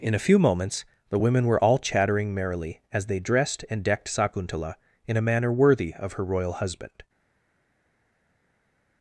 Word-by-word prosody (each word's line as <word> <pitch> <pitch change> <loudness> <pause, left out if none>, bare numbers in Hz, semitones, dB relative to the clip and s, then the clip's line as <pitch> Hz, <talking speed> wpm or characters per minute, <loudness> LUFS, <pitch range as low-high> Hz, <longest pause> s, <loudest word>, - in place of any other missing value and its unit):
In 110 -2 -1
a 100 - -3
few 200 +2 +7
moments 95 - +1 0.3
the 100 - 0
women 120 +4 +3
were 115 -2 +2
all 125 - +6
chattering 105 -4 0
merrily 90 -4 -5
as 105 -1 -4
they 95 -2 -3
dressed 125 +9 0
and 110 -3 -5
decked 105 +2 -1
Sakuntala 90 -6 -3 0.3
in 115 -1 -1
a 110 +1 0
manner 115 +1 +1
worthy 130 - +4
of 95 -1 -8
her 100 - -5
royal 90 -2 -3
husband. 90 -2 -8
105 Hz, 160 wpm, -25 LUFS, 95-115 Hz, 0.3 s, few